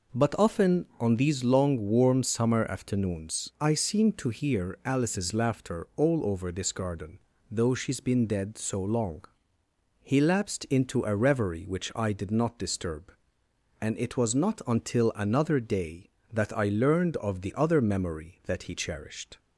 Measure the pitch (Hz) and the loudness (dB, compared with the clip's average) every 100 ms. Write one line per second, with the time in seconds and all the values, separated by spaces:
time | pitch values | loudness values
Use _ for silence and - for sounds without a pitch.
0 | _ 120 147 - 214 - 190 180 - _ | _ 0 0 4 2 4 4 4 0 _
1 | 117 113 143 139 123 131 143 131 101 113 | 2 4 2 2 4 4 4 2 2 4
2 | 127 131 127 - 117 113 107 92 - 101 | 6 4 0 0 2 2 0 -4 -4 -2
3 | 95 85 80 - - _ 151 151 - 208 | 0 -2 -8 -8 -10 _ 0 0 0 2
4 | 220 190 131 110 147 117 90 - 123 131 | 2 2 -6 -2 -2 0 -2 -6 -4 -2
5 | 117 - 87 110 117 107 - 85 82 - | -2 -2 -2 0 0 -2 -8 -10 -10 0
6 | 156 165 104 95 90 90 92 - 92 82 | 0 2 -2 -2 -4 -4 -6 -4 -6 -8
7 | 80 92 _ _ _ 107 120 127 - 127 | -12 -16 _ _ _ 0 2 0 -4 -4
8 | - 127 107 104 98 - - 101 95 117 | 0 2 2 0 -2 -6 -6 -4 -2 -2
9 | 101 78 - _ _ _ _ _ _ _ | -2 -6 -16 _ _ _ _ _ _ _
10 | - 135 151 190 208 - - 131 131 123 | 0 2 4 2 -2 -8 0 0 2 -2
11 | 107 104 127 135 101 82 90 92 - - | 0 2 2 2 0 -4 -6 -6 -6 -4
12 | 110 101 95 110 117 - 95 - 90 78 | -2 -2 -2 0 0 -4 -6 -4 -6 -8
13 | - _ _ _ _ _ _ _ 110 107 | -12 _ _ _ _ _ _ _ -4 -2
14 | 120 - 117 127 190 220 - 117 - 120 | -2 0 0 2 0 -2 -2 -2 0 2
15 | 113 101 101 127 160 147 110 101 82 85 | 2 0 0 0 2 0 0 -2 -4 -10
16 | - _ _ 110 104 107 104 104 135 165 | -20 _ _ -2 -2 0 0 2 2 2
17 | 180 147 101 92 92 - 160 165 110 98 | 0 -2 -4 -4 -6 -2 2 4 4 2
18 | 92 78 82 - - 90 - 87 - 78 | 0 -4 -10 -14 -6 -6 -4 -8 -6 -8
19 | 73 - - - _ | -10 -16 -16 -20 _